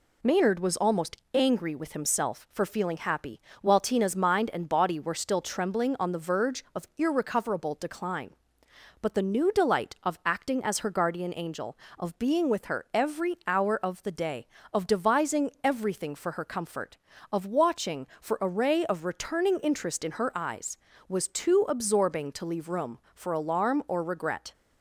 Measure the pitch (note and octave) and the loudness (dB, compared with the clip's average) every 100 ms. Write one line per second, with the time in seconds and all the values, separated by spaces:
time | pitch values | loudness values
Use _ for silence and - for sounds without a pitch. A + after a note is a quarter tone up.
0 | _ _ A#3 F4+ C4+ F3 F3+ E3+ G#3 G#3 | _ _ 2 4 4 2 0 2 2 2
1 | D#3+ - _ F3+ F3 A#3 E3+ D3 D#3 D3+ | -2 -8 _ 2 4 2 0 -6 -8 -4
2 | D3 - C#3 - - - F#3+ G#3+ F3+ E3 | 0 0 0 -4 -10 -2 -2 0 -2 -2
3 | - D#3 C#3 - - - G3+ G3 - B3 | -2 -4 -4 -14 -20 -2 4 4 6 2
4 | G3 F#3+ F3+ F#3+ A#3 F3 E3 D#3+ F3+ D#3+ | 2 2 2 2 0 -4 0 2 4 2
5 | E3 D#3+ - F#3+ - - F#3 G#3 B3+ C4+ | -4 -6 0 -2 -2 -4 -2 0 0 0
6 | F3+ E3+ D#3+ F#3 B3 B3+ _ F3+ - - | -2 -2 0 0 0 -4 _ -12 -12 -2
7 | D#4+ C4+ - A#3+ A3+ F#3+ D#3 D3+ F3 - | 0 0 0 -2 0 -4 -4 -6 -8 -6
8 | F3+ E3+ A2 _ _ _ _ - - _ | -6 -6 -8 _ _ _ _ -20 -20 _
9 | A3 G#3 F#3+ G#3+ F4 G#4+ D#4 D3+ - - | -2 0 2 2 2 2 2 2 -2 -4
10 | F#3 E3+ E3+ F3+ - C4 G#3 G3+ G#3+ F#3 | -6 -2 -2 -2 -2 -2 0 -2 -2 0
11 | E3+ F3 F3+ - E3+ D#3 A#2 - - - | 0 0 -6 -6 -8 -6 -10 -12 -20 -8
12 | F3 - B3 E4 D#4+ G#3 - C3 - G#3+ | -8 -2 0 2 2 0 0 -6 -2 0
13 | D4 D4+ E4+ F4 - F#3 G3+ A3 F#3 F#3 | 0 -2 -4 -4 0 0 2 0 -2 -6
14 | G3+ D#3+ D#3+ B2+ - - - G#3 F3+ G3+ | -8 -4 -6 -6 -12 -20 -4 -4 2 2
15 | G3 C4 D4+ D4 C#4 _ C4+ B3+ G#3+ F3+ | 4 4 4 2 0 _ 0 0 -2 -4
16 | D3+ D3 F3 D#3+ D#3+ F#3 E3 C3+ G#2 - | -8 -6 -6 -6 -6 -6 -6 -8 -10 -14
17 | _ - - G3+ G3 B3 E4+ E4 - C#3+ | _ -20 -4 -4 0 4 4 2 -4 -6
18 | C3+ - - A3 F#3+ F3+ C4 D#4+ E4+ F3+ | -8 -16 -4 -2 0 0 2 2 0 -2
19 | E3+ - - E4 F#4+ F#4 D4+ D4 F3 - | -4 -6 -4 0 2 2 0 0 -2 -4
20 | D#3+ - B3 F3 D#3 A2 - - _ - | -6 -4 -4 -2 -6 -6 -10 -12 _ -20
21 | - F#3 - - - F#4+ - C4 G#3+ G#3 | -4 -4 -2 -2 4 4 4 -2 2 4
22 | F#3 D#3+ C#3+ - E3+ E3+ D#3+ F3 C3 A2+ | 4 0 -6 -6 -4 -4 -4 -4 -4 -10
23 | _ _ F3+ D#3+ D3+ E3+ G#3+ C#4+ - F3+ | _ _ -4 -2 0 0 2 0 0 -4
24 | E3 E3+ D#3+ G#2 - _ _ _ | -2 -4 -4 -4 -10 _ _ _